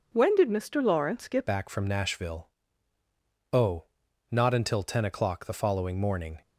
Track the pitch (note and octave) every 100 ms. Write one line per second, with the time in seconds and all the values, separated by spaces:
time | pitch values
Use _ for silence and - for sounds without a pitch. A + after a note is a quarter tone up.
0 | _ A3+ C4+ G4+ D4 G#3+ - D4 B3 E3
1 | D3 A#3+ - B3+ - G2 - - G2 G2+
2 | F#2+ - E2+ E2 - _ _ _ _ _
3 | _ _ _ _ _ B2+ A2 E2+ _ _
4 | _ _ _ A#2 B2 A#2+ A2 A2 F#2 A#2+
5 | G#2 - G#2 F2 - - G#2+ G2 F2+ F#2
6 | G2+ F#2 D#2+ E2 _